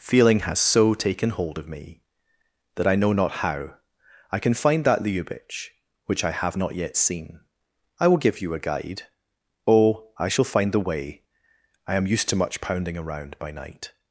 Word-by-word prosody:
Feeling 115 -3 +5
has 85 -2 -1
so 110 -1 +5
taken 110 0 -1
hold 85 -8 -5
of 80 0 -10
me 80 +2 -15 0.7
that - - -2
I 95 - +5
know 105 +1 +2
not 95 -3 -1
how - - -5 0.5
I - - -2
can 120 - +1
find 150 +5 +2
that 125 -5 +3
Lyubich 95 -6 -6 0.4
which - - -1
I - - 0
have - - -4
not - - -3
yet - - -6
seen." 85 -2 0 0.6
"I 170 - +4
will 175 0 +6
give - - +1
you 90 -4 -6
a 80 - -4
guide." - - -6 0.6
"Oh, 110 0 +4
I 90 - -1
shall 130 +7 +2
find 100 -3 0
the 105 -3 0
way. 75 -4 -6 0.6
I 95 - -2
am 95 0 +1
used 105 +3 0
to - - +2
much 90 -2 -2
pounding 90 -2 -4
around 75 -4 -9
by 75 - -9
night. 75 - -13
95 Hz, 185 wpm, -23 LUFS, 85-110 Hz, 0.7 s, will